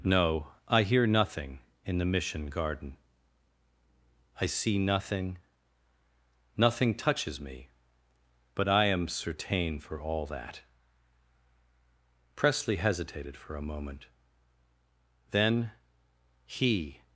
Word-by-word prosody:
No, 85 -5 +3 0.2
I 115 -1 +6
hear 120 +4 +5
nothing 90 - +1 0.3
in 90 -2 -1
the 90 0 0
Mission 90 -5 -1
garden. 70 -2 -5 1.4
I - - +1
see 105 -3 +1
nothing, 95 -1 -1 1.2
nothing 120 0 +4
touches - - -1
me, 65 -2 -13 0.9
but 100 - 0
I 100 +2 +6
am 90 -4 +2
CERTAIN 85 -2 -2
for 75 0 -10
all 80 0 -3
that." 70 -3 -10 1.7
Presley 145 -7 +2
hesitated 85 -9 -2
for 75 - -12
a 75 - -8
moment, 75 -1 -9 1.2
then 110 +3 +3 0.8
he 95 - 0
90 Hz, 100 wpm, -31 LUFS, 75-105 Hz, 1.7 s, I